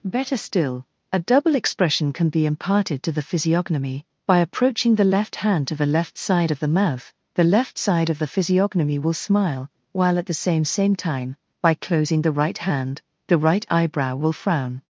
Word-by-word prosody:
Better 255 +7 -2
still, 135 - -2 0.3
a 190 - +2
double 275 - +3
expression 165 - +1
can 165 +3 0
be 155 0 +1
imparted 160 -1 -1
to 165 - -1
the 150 0 -2
physiognomy, 155 -4 -1 0.2
by 185 -2 +5
approaching 235 - +2
the 210 - +3
left 195 +2 +1
hand 190 -10 0
to 155 - -3
the 150 0 0
left 160 +3 -1
side 175 -3 +1
of 150 -3 -2
the 150 - -2
mouth, 155 -6 0 0.2
the 175 - +4
left 210 +10 +2
side 170 -5 +1
of 160 - -1
the 155 0 -2
physiognomy 185 -3 +1
will 160 +3 0
smile, 165 -8 -1 0.2
while 180 -2 +2
at 175 - -2
the 175 - -4
same 160 0 0
same 200 +5 +2
time, 135 -8 -4 0.3
by 165 -2 +4
closing 155 -1 0
the 160 - +2
right 150 +1 -1
hand, 140 -6 -3 0.2
the 175 - +5
right 160 +7 +2
eyebrow 155 -6 0
will 155 +4 0
frown. 135 -9 -3
165 Hz, 190 wpm, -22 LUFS, 150-190 Hz, 0.3 s, by